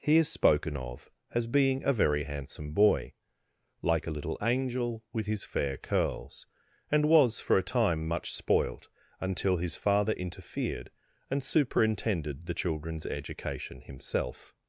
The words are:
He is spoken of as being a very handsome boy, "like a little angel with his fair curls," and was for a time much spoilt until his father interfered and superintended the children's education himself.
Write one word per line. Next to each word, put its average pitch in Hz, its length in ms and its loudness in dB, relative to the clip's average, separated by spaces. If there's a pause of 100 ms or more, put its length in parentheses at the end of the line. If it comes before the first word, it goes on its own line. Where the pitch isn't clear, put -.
He 151 160 4
is 160 100 4
spoken 76 480 2
of 64 360 -8 (220)
as 120 120 0
being 135 380 0
a 139 100 0
very 76 300 2
handsome 73 500 -6
boy, 80 400 2 (720)
"like 82 240 0
a 80 80 -4
little 76 260 -4
angel 120 640 -2 (100)
with 110 140 -2
his 107 160 -2
fair 71 340 -2
curls," 69 720 -2 (440)
and 151 200 2
was 143 300 6
for 104 180 4
a 92 120 0
time 85 380 2
much - 260 -2
spoilt 71 540 0 (320)
until 95 380 0
his 87 180 -2
father 104 380 2
interfered 87 760 -6 (400)
and 139 140 -2
superintended 107 1040 0
the 85 80 -4
children's 80 520 -2
education 71 760 -6
himself. 69 720 -6 (140)